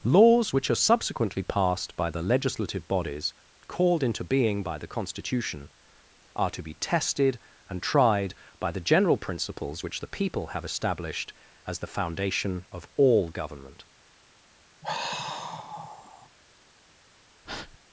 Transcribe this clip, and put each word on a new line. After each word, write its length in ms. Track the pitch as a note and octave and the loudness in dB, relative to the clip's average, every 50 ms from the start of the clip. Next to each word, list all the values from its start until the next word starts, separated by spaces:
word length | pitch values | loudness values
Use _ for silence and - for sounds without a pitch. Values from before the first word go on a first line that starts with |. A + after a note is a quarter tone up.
| - | 2
Laws 520 | B2 C#3 F#3 A3+ A#3 A#3 A#3+ A3+ - - | 6 8 10 10 10 8 6 4 2 0
which 160 | C3+ - - | 0 2 2
are 100 | A#2+ - | 0 2
subsequently 640 | - - A3+ A#3+ - - - - A#2 G2+ - G#2 F#2 | 4 4 4 2 2 -6 -2 0 -2 0 0 -4 -4
passed 500 | - - G2+ F#2+ F2+ F2+ - - - - | 0 0 2 2 2 2 -2 -6 -8 -4
by 120 | - E2+ E2 | -4 -2 -2
the 120 | D#2+ E2+ | -2 -2
legislative 640 | E2+ F#2+ A#2+ C3+ C3+ C3 - - G#2+ - - F#2 - | 0 2 2 2 2 0 -2 -2 -4 -4 -4 -8 -2
bodies 460 | _ G2 F#2 E2 D#2 C#2+ D2+ D2 - - _ _ _ _ _ - | _ -2 0 0 -2 -6 -6 -6 -8 -8 _ _ _ _ _ -16
called 340 | - - - F3+ F3+ F3 D#3 | -10 0 2 2 4 4 4
into 220 | C#3 A#2+ A2 - F2+ | 2 0 0 -2 -2
being 400 | E2 C3 C#3 B2 A2 G#2 G2+ F#2 | 0 2 4 4 4 2 0 -2
by 140 | E2+ D#2+ | -4 -6
the 100 | D2+ - | -6 -10
Constitution 800 | - - A#2+ G2 - - - - - C3 B2 A2+ - - D2 C#2 - _ _ _ _ _ - _ _ _ _ _ - _ | -6 -6 -6 -6 -4 -8 -8 -4 -2 -2 -2 -2 -4 -8 -10 -12 -14 _ _ _ _ _ -20 _ _ _ _ _ -10 _
are 120 | - G2+ F2+ | 0 0 0
to 100 | - - | -2 -6
be 140 | E2 D#2+ D#2 | -10 -10 -8
tested 640 | _ - - E3+ E3 - - - - C#3 C3+ B2+ - - - - _ _ | _ -2 0 0 0 0 -2 0 2 2 2 2 -2 -14 -20 -20 _ _
and 160 | - F#2+ F2+ - | -8 -8 -6 -4
tried 500 | - - D3 C3 A#2 G#2+ G2+ G2 F#2 - - - - - _ | 2 4 6 6 6 4 2 0 -4 -6 -12 -20 -20 -8 _
by 120 | - F2 | -4 -2
the 100 | E2+ F#2 | -2 -2
general 360 | E2+ - D3+ F3+ G#3 F3+ C#3+ | 2 4 4 6 6 4 2
principles 680 | - - - F2+ E2+ - - - - D#2+ C#2+ D2+ - | 2 0 -6 -4 -4 -6 -6 -6 -6 -6 -6 -6 -6
which 220 | - F2 - - | -6 -6 -6 -8
the 80 | - - | -10 -10
people 380 | - - G3 - - - E2 | -4 -2 -2 -2 0 -4 -6
have 180 | - - E2+ E2 | -4 -6 -6 -6
established 680 | E2 - - - G2+ F2+ - E2+ D#2 D2+ - - - - - - - - - _ | -6 -6 -2 -2 -2 -2 -2 -4 -6 -6 -6 -8 -10 -12 -20 -20 -20 -20 -12 _
as 140 | - F#2 - | -8 -6 -6
the 80 | - | -8
foundation 760 | - - G#2 F#2 E2+ E2+ F2 G2 G2 - - - G2 F#2 F2+ F2+ _ | -6 -4 -2 -2 -2 -2 -2 -2 -2 -2 -2 -2 -2 -4 -4 -6 _
of 160 | - F2 - - _ | -14 -14 -14 -6 _
all 320 | - C#3 C3 A#2+ G#2 F2+ E2 | 4 6 6 6 4 2 0
government. 560 | D#2+ F2+ D#2 D2 D2+ C#2 C2+ C2+ C2+ - - _ _ _ _ _ _ _ _ _ _ _ _ _ _ _ _ _ _ _ - - - - - - - - - - - - - - - - - - - - - - - - - - - - - - - - - _ _ _ _ _ _ _ _ _ _ _ _ _ _ _ _ _ _ _ _ - - - - - - - _ _ | -4 -8 -8 -8 -8 -12 -14 -16 -18 -20 -20 _ _ _ _ _ _ _ _ _ _ _ _ _ _ _ _ _ _ _ -8 -8 -6 -6 -6 -6 -6 -8 -8 -8 -8 -8 -10 -10 -10 -12 -12 -12 -14 -14 -14 -14 -16 -18 -20 -20 -20 -20 -20 -20 -20 -20 -20 _ _ _ _ _ _ _ _ _ _ _ _ _ _ _ _ _ _ _ _ -12 -12 -12 -12 -14 -18 -20 _ _